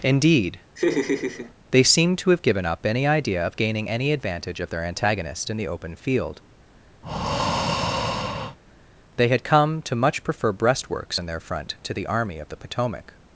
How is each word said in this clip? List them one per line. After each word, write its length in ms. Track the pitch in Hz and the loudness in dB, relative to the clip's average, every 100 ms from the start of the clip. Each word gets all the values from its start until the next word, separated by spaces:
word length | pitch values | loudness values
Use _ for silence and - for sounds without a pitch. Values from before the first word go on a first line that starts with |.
Indeed, 560 | 131 135 151 156 90 - - - 175 143 - 135 127 - 120 - - | 4 4 6 6 4 -6 -20 -2 0 0 0 -2 -2 -8 -16 -18 4
they 140 | 131 | 6
seemed 340 | 127 - 170 180 | 6 4 4 2
to 140 | - | 2
have 100 | 180 | 2
given 240 | 131 95 87 | 2 2 0
up 180 | 82 | -2
any 220 | 107 120 143 | 0 0 2
idea 400 | 156 127 90 87 | 0 0 0 -2
of 100 | - | 0
gaining 320 | 110 110 107 | -2 0 -4
any 280 | 113 139 | -2 0
advantage 440 | 147 104 85 92 87 | 0 -2 -6 -6 -6
of 80 | 85 | -6
their 160 | 85 85 | -4 -4
antagonist 640 | 85 104 104 80 71 - | 0 0 0 -4 -6 -6
in 80 | 110 | -4
the 100 | 85 | -4
open 280 | 85 85 82 | -6 -8 -8
field. 440 | - 127 78 78 - - - - - - - - - 554 - - - - - - - - - - - - - - - - - - | -2 0 -2 -8 -18 -20 -20 -20 -20 -18 -10 -6 -4 -2 0 0 -2 -2 -2 -2 -2 -4 -6 -8 -10 -14 -20 -20 -20 -20 -10 0
They 120 | 120 | 2
had 160 | 127 | 2
come 380 | - 151 151 160 | 4 4 4 -2
to 120 | - | -4
much 280 | 120 131 - | 0 0 0
prefer 280 | - - 113 | -6 -2 -2
breastworks 680 | 95 113 135 - - - - | 2 2 2 -4 -8 -4 -6
in 80 | 85 | -4
their 140 | 82 | -8
front 340 | - 82 76 - | -6 -8 -6 -12
to 100 | - | -8
the 140 | 101 - | -6 -2
Army 320 | 110 110 78 | -2 -2 -6
of 120 | 76 | -12
the 60 | - | -12
Potomac. 580 | - - 123 76 - - - | -8 -4 -4 -4 -14 -20 -20